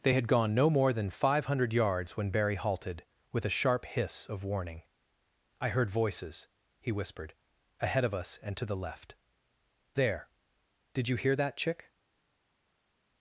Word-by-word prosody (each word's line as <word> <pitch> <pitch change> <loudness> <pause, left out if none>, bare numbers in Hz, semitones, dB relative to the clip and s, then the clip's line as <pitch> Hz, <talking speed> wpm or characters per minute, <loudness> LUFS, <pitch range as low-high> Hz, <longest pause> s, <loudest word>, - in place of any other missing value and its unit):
They 135 - +6
had 130 -3 +2
gone 115 -3 +4
no 140 +7 +6
more 135 -3 +5
than 110 -5 -2
five 140 +8 +2
hundred 125 -4 +1
yards 95 -7 +1
when 105 -3 -2
Barry 105 +1 +2
halted, 90 -3 -4 0.3
with - - -1
a - - +1
sharp 125 -1 +3
hiss - - -1
of 100 -2 -6
warning. 90 -5 -5 0.8
"I - - 0
heard 125 -4 +1
voices," 110 0 0 0.3
he - - -4
whispered, - - -4 0.5
"ahead 130 -2 +3
of 110 - -3
us 90 -2 0
and 100 -2 -6
to 125 - -2
the 100 -4 -4
left... 90 -4 -10 0.8
There! - - 0 0.6
Did 130 -1 0
you 125 - +2
hear 135 +3 +2
that, 140 -2 -1
Chick?" 165 0 -2
115 Hz, 165 wpm, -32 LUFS, 100-130 Hz, 0.8 s, They